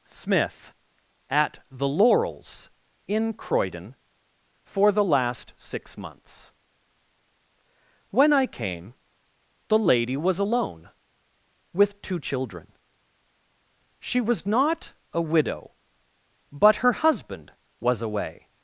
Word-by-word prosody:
Smith - - -2 0.6
at 150 +2 +1
'The 135 0 -3
Laurels' 240 - +1 0.4
in 220 +2 0
Croydon 480 - -3 0.7
for 205 +1 +3
the 205 +1 +2
last 130 - 0
six - - -9
months. - - -13 1.6
When 275 +8 +5
I 270 -2 +4
came 95 - -7 0.7
the 215 - +4
lady 125 - +2
was 175 +4 0
alone, 200 - -2 0.8
with 200 +2 +2
two 185 -4 -4
children; 130 - -6 1.3
she 250 - -1
was 235 -3 -1
not 270 +10 +1 0.2
a 170 - +1
widow, 160 -1 0 0.8
but 210 +9 +6
her 250 0 +4
husband 320 0 -1 0.3
was 120 -2 0
away. 105 -2 -5
195 Hz, 100 wpm, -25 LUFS, -, 1.6 s, but